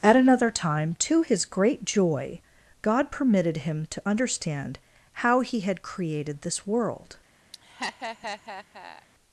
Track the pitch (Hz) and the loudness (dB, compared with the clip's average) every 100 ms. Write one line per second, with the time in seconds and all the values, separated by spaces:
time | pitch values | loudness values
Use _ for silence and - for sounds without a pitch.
0 | 208 247 262 254 233 - 165 151 160 170 | 8 8 8 6 4 0 -2 -2 -2 -4
1 | - 320 320 196 - - 208 285 190 208 | 0 2 2 0 0 2 2 2 -2 2
2 | 180 139 131 165 _ _ _ _ 208 233 | 2 0 -6 -12 _ _ _ _ 0 0
3 | 285 - 269 196 170 156 147 156 156 - | 0 0 2 4 2 -2 -4 -6 -6 -6
4 | 202 214 254 - 170 143 139 262 _ _ | -4 -2 -2 -4 -6 -6 -8 -12 _ _
5 | _ - 240 254 247 233 185 185 - - | _ -4 2 2 0 -4 -4 -6 -8 -8
6 | 170 151 151 143 170 - 196 233 202 - | -4 -4 -6 -8 -8 -8 -4 -2 -2 -6
7 | - - _ _ _ - _ - 254 - | -16 -20 _ _ _ -20 _ -10 -10 -8
8 | 233 220 226 208 226 190 208 208 175 - | -12 -10 -12 -12 -14 -18 -18 -20 -20 -20
9 | _ _ _ | _ _ _